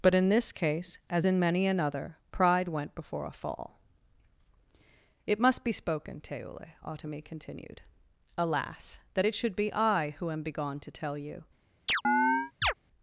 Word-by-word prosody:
But 185 0 +7
in 185 +1 +5
this 230 +3 +5
case 170 +1 -1
as 175 +1 +2
in 185 -1 +4
many 175 +2 +3
another, 160 -4 -1
pride 180 0 +4
went 150 -2 -5
before 75 - -7
a - - -10
fall. - - -9 1.5
"It 210 +2 +1
must 255 -1 +5
be 230 - +1
spoken, 155 -4 -4
Teule," - - -10 0.2
Otomie 150 -1 -9
continued. 155 0 -13 0.6
"Alas! 160 -4 -2 0.2
that 190 +2 +4
it 215 0 +2
should 225 -3 0
be 210 0 0
I 205 -9 +3
who 170 -2 -3
am 155 0 -5
begone 145 -2 -5
to - - -13
tell 145 -2 -5
you. 145 +1 -10
170 Hz, 145 wpm, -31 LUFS, 150-190 Hz, 1.5 s, But